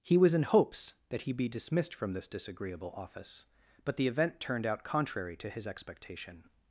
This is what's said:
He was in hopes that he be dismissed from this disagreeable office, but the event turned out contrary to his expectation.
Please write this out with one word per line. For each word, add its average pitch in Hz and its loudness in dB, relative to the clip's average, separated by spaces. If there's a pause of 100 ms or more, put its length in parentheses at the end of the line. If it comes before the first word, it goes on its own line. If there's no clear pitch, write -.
He 175 4
was 180 8
in 160 4
hopes - 4 (160)
that 123 -4
he 135 -4
be 123 0
dismissed 151 -2
from 98 -4
this 92 -6
disagreeable 90 -8
office, - -12 (400)
but 139 -2
the 131 2
event 151 0
turned 120 -2
out 107 -2
contrary 101 -2
to 107 -8
his 107 -8
expectation. - -12 (200)